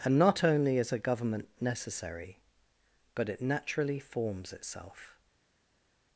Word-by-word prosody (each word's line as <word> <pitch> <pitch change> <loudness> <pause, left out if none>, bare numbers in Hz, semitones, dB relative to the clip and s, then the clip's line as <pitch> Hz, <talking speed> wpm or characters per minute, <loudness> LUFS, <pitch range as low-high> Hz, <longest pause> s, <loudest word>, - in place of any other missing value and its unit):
"And 130 +1 +5
not 190 +4 +7
only 145 -5 +5
is 120 -1 0
a 125 - +1
government 115 -2 -2
necessary, 95 -7 -5 0.7
but - - -2
it - - -5
naturally 140 +2 -1
forms 110 -9 -5
itself. - - -12
125 Hz, 115 wpm, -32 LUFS, 110-140 Hz, 0.7 s, not